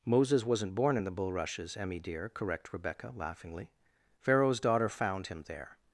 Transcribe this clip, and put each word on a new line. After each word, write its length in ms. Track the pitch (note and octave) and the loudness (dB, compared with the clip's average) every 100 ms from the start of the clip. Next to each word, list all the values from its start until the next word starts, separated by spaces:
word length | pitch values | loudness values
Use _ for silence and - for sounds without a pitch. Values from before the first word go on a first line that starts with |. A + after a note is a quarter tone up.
"Moses 380 | - B2 C3+ C#3 | 4 4 6 4
wasn't 320 | A2+ A2+ G2+ | 4 0 0
born 220 | F#2+ C#3 B2+ | 2 2 2
in 80 | |
the 80 | F#2+ | 0
bulrushes, 640 | F2+ F#2+ F#2 D#2+ - E2+ - | -2 -2 -2 -4 -6 -8 -6
Emmy 240 | G2 F2 | -6 -6
dear," 300 | E2+ D#2+ G2+ | -6 -8 -8
correct 420 | - G2+ E2 - | -6 -4 -4 -6
Rebecca 400 | F#2 F2 D2+ - | -8 -6 -8 -12
laughingly. 560 | D2+ D#2+ - E2+ E2+ - _ _ _ _ _ | -8 -8 -8 -10 -10 -12 _ _ _ _ _
"Pharaoh's 400 | - C3+ C3+ B2 | 2 4 4 4
daughter 280 | B2 A2+ A2 | 4 4 2
found 380 | - G#2+ F#2+ F#2 | 0 -2 -2 -6
him 160 | E2 | -10
there. 340 | D#2 D2 C2+ - _ | -10 -12 -12 -18 _